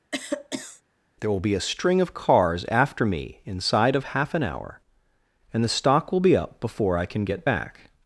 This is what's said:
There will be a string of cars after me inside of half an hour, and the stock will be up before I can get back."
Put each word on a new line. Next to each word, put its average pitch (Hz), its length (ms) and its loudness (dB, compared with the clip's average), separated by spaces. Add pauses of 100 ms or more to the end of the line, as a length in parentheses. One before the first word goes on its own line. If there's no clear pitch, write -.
(1200)
There 107 120 -2
will 98 100 0
be 101 140 2
a 90 60 -2
string - 380 0
of 180 140 0
cars 90 520 2
after 127 400 2
me 80 380 -4
inside 107 520 0
of 139 100 -2
half 139 280 -4
an 165 100 -2
hour, - 380 -8 (720)
and 113 100 0
the 113 60 0
stock - 440 2
will 185 80 0
be 180 160 6
up - 240 -6
before 98 360 0
I 87 80 0
can 104 200 -4
get 92 200 -4
back." - 480 -4 (140)